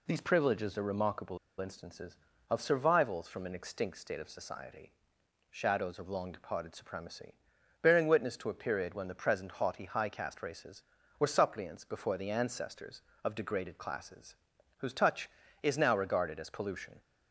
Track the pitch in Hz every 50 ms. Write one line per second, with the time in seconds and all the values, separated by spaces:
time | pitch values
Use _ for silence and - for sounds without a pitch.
0 | _ - 165 - - - 185 170 143 135 110 101 107 101 - 107 101 101 101 101
1 | 107 104 98 - 92 - 95 87 _ _ _ - 95 95 - - - 87 - -
2 | 87 87 - _ _ _ _ _ _ _ 120 113 - - 147 131 131 160 175 170
3 | 143 117 95 85 82 - - 98 92 90 92 87 - - - - 117 95 82 -
4 | - - 87 73 78 - - - - - - - 67 - - - - - _ _
5 | _ _ _ _ _ _ _ _ _ _ - - - 107 101 98 98 90 85 -
6 | 90 87 98 92 90 92 85 - - - 107 85 82 82 - - - - - 85
7 | 85 87 - - - - _ _ _ _ _ _ _ _ _ _ - 165 170 170
8 | 160 156 160 151 117 123 - - - 117 95 - - 127 107 98 92 87 - 104
9 | 95 92 90 - - 127 107 92 95 92 - - 110 92 90 - 101 90 - 117
10 | 107 104 - - 95 76 - - - 85 - - - - 92 - _ _ _ _
11 | _ _ _ _ 147 139 - - 160 - - 110 95 80 80 - - _ 107 -
12 | - 113 95 90 95 101 104 113 123 120 - - - - - - - - - -
13 | _ _ _ _ - 110 107 110 104 - 107 95 92 87 82 - - 95 69 -
14 | - - - - - - - _ _ _ _ _ _ _ _ _ - 127 - -
15 | 214 165 - - - - _ - - - _ _ - 147 131 147 156 127 113 98
16 | 98 92 107 90 90 80 78 80 80 - - - 104 101 92 - - - - -
17 | _ _ _ _ _ _